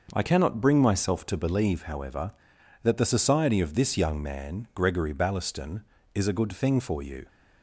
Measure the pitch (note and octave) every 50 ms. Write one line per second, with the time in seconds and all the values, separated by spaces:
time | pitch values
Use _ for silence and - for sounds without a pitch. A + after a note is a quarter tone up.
0 | _ - - G#2+ G#2+ - E3+ F#3 F3+ - - A2 G#2+ C#3 D3 D3 C3+ A2+ G2 F2
1 | - - F2+ E2+ - - G2+ E2 E2 E2 F2 G2+ A2 G#2 F2+ D#2+ - - D2+ C#2+
2 | C#2 C2+ D2 C#2+ D#2 G#2 - _ _ _ _ _ _ - - _ - A#2 A#2 -
3 | B2 - - A2+ - - C#3 D#3 D#3+ C#3 A2+ G2 F2 D2+ D2+ B2 C3+ C3 - G2+
4 | F2 D#2 D#2 D2 D2 C#2+ C#2 C#2 C#2 C#2+ E2+ G#2 A#2+ _ _ - F#2 F#2+ F2+ F2
5 | D#2+ D2+ D2+ C#2 F2 F#2 G2 F#2 - - - D#2+ C#2 D2 F2 G#2+ G#2+ _ _ _
6 | _ _ _ G#2 F#2+ G#2 F#2+ A2+ A2+ G#2 F#2+ - - C3+ C3+ B2+ - - E2+ C#2+
7 | C#2 C#2 C2+ C2 B1+ - _ _ _ _ _ _